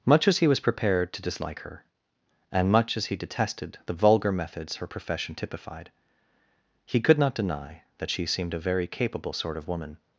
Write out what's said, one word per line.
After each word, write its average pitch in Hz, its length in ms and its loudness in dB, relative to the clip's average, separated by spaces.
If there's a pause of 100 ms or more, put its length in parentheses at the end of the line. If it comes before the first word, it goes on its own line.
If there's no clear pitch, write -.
Much 147 220 6
as 190 120 2
he 165 80 4
was 139 120 4
prepared 95 540 0
to - 80 -12
dislike 82 380 -6
her, - 260 -14 (640)
and 92 200 4
much 113 260 4
as 107 100 -6
he - 80 -2
detested 90 720 -6
the 92 80 -6
vulgar 104 380 6
methods 82 460 -6
her 87 100 -8
profession - 480 -8
typified, 80 560 -10 (920)
he - 140 0
could 143 200 6
not 143 160 2
deny 78 480 -4 (160)
that 80 120 -6
she 85 160 -4
seemed 85 280 -4
a 85 40 -4
very 90 300 0
capable 87 460 -4
sort 80 240 -6
of 78 100 -8
woman. 78 300 -6 (200)